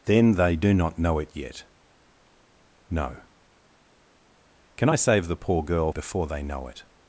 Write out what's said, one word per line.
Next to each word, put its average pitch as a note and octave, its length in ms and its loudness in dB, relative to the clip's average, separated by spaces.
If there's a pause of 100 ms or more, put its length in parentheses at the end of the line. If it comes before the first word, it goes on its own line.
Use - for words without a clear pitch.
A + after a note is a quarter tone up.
"Then A2+ 280 6
they F2 220 2
do G2+ 180 2
not E2+ 240 0
know E2 220 0
it D2+ 160 -10
yet?" C2+ 300 -12 (1200)
"No." C#2+ 320 -6 (1500)
"Can B2+ 140 2
I E3 80 4
save G#2 320 2
the E2+ 80 -2
poor E2+ 260 -2
girl D#2+ 300 0
before D#2+ 380 -6
they D2 160 -8
know C#2 240 -10
it?" - 180 -18 (240)